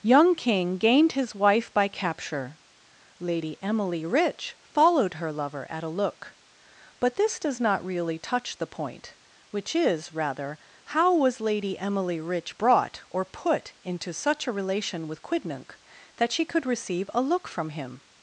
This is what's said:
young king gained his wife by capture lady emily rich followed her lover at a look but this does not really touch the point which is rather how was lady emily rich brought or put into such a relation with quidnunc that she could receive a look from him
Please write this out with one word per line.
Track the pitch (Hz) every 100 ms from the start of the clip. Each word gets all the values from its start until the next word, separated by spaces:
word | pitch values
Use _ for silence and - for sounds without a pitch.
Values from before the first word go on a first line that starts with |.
young | 214 262 349
king | 339 247 196 175 185
gained | 220 269 320
his | 269 247
wife | 196 202 214 220
by | 214 202
capture | - 180 - - 147 127 156 _ _ _ _ - _
lady | 175 170 156 -
emily | 196 220 196 170
rich | 160 254 339 - - -
followed | _ - 330 339 190
her | 156 160
lover | 151 147 143 -
at | 160
a | 160
look | 170 202 - - - _ _ - - - _
but | 247 247
this | 415 -
does | 403 233
not | 233 190
really | 185 180 170 165
touch | - 247 - -
the |
point | - - 139 - - - _ _ _
which | 208 202
is | 330 302 160 -
rather | 160 151 131 139 151 - -
how | - 311 359
was | 349 262 233
lady | 220 208 196 190
emily | 202 196 180 170
rich | 160 180 - -
brought | 226 214 120 - -
or | 180
put | 185 - 349 233 - -
into | 180 180 -
such | 160 196 202 -
a |
relation | 202 190 196 - 170 160
with | 156
quidnunc | - 330 175 139 175 - - - -
that | - 233
she | -
could | 320 330
receive | 254 240 - 180 196
a | -
look | 262 359 -
from | - 160
him | 151 127 131 _ _